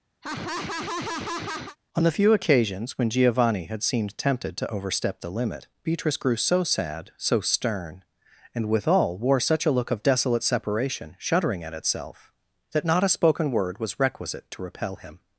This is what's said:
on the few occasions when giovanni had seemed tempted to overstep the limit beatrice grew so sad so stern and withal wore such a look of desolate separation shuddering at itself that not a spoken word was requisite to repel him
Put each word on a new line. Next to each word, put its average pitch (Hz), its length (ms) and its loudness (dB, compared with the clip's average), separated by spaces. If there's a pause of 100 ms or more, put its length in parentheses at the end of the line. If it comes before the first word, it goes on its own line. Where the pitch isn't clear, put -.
(1900)
on 170 120 2
the 165 80 4
few 202 200 4
occasions 117 640 2
when 120 120 2
giovanni 117 560 4
had 104 180 -6
seemed 107 340 -2
tempted 123 400 -2
to - 140 -4
overstep 98 480 -2
the 87 120 -8
limit 95 360 -4 (160)
beatrice 160 320 -2
grew 123 220 0
so 180 260 0
sad 82 540 -4
so 117 240 2
stern 92 640 -4 (500)
and 110 140 -2
withal 110 480 2
wore 127 240 4
such - 240 0
a 151 80 4
look 123 180 0
of 113 120 -2
desolate 123 420 2
separation 107 720 -2
shuddering 131 460 0
at 80 80 -8
itself - 580 -6 (400)
that 160 160 0
not 170 180 4
a 190 60 2
spoken 156 400 4
word 101 300 0
was 110 200 -4
requisite 110 520 -2
to - 100 -10
repel 95 360 -6
him 82 220 -14 (180)